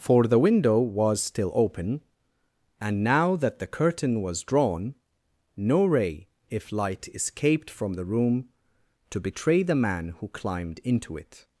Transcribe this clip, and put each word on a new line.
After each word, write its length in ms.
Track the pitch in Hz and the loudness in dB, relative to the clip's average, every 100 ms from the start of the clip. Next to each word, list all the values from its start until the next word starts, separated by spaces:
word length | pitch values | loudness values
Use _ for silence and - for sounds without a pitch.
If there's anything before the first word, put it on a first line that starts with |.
For 240 | - 123 | 6 4
the 140 | 117 120 | 6 6
window 400 | 175 226 131 110 | 6 4 4 2
was 420 | 123 101 107 104 | 2 0 0 0
still 300 | - - 95 | -2 -4 -2
open, 480 | 120 110 - 90 143 _ _ _ _ _ _ _ _ | 0 0 0 -6 -6 _ _ _ _ _ _ _ _
and 240 | 104 101 | -4 0
now 320 | 107 143 175 | 2 2 2
that 240 | 185 127 - | 0 -2 -2
the 80 | 95 | -10
curtain 560 | - 160 165 139 113 | 0 0 0 -2 -2
was 180 | 92 85 | -2 -6
drawn 540 | - 139 127 85 107 - _ _ _ _ _ | -2 0 2 -2 -6 -10 _ _ _ _ _
no 300 | - 101 160 | -4 0 2
ray 420 | 196 143 92 78 - _ _ | 4 2 0 -4 -16 _ _
if 220 | 110 - | -8 -6
light 360 | 104 101 95 - | -4 -4 -6 -12
escaped 560 | - - - 147 156 - | -8 -8 -2 0 0 -4
from 240 | - 104 | -8 -6
the 120 | 92 | -6
room 440 | 90 113 120 123 127 _ _ _ _ _ _ | -2 0 2 0 -2 _ _ _ _ _ _
to 80 | 101 | -6
betray 420 | 95 - - 170 | -6 -2 0 2
the 180 | 180 147 | 2 0
man 360 | 110 90 82 85 | 0 -2 -6 -10
who 80 | 107 | -12
climbed 500 | - 104 90 85 82 | -8 -6 -4 -6 -8
into 340 | 127 120 - 78 | -2 -2 -2 -12
it. 280 | - - _ _ | -14 -20 _ _